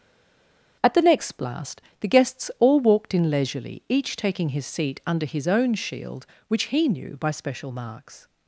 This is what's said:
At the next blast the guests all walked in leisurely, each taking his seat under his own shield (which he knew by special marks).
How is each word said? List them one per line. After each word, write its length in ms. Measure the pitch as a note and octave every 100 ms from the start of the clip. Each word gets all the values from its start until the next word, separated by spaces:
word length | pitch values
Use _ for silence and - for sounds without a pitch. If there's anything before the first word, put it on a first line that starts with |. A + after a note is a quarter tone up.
| _ _ _ _ _ _ _ _
At 120 | A#3
the 80 | E4+
next 320 | E4+ D4 -
blast 480 | - B2+ A#2+ D3 - _ _
the 80 | G3
guests 420 | B3+ B3+ - - -
all 180 | B3 D4
walked 340 | A#3 G#3 -
in 160 | F#3 E3
leisurely, 540 | D3 C3+ C#3+ A#2 A2+ _
each 260 | C4+ -
taking 360 | - G3+ F#3 D#3+
his 140 | C#3
seat 360 | - - D3 C3+
under 200 | - E3
his 220 | D3+ D#3 C#3+
own 280 | G#3 B3+
shield 500 | G#3+ - A#2+ B2 B2+ - _ _
(which 180 | G#3+
he 220 | - C#4+ D#4+
knew 300 | C#3+ - B2+
by 120 | D#3
special 420 | D3 D3 B2 C3+
marks). 560 | B2 A#2 A2+ - - _ _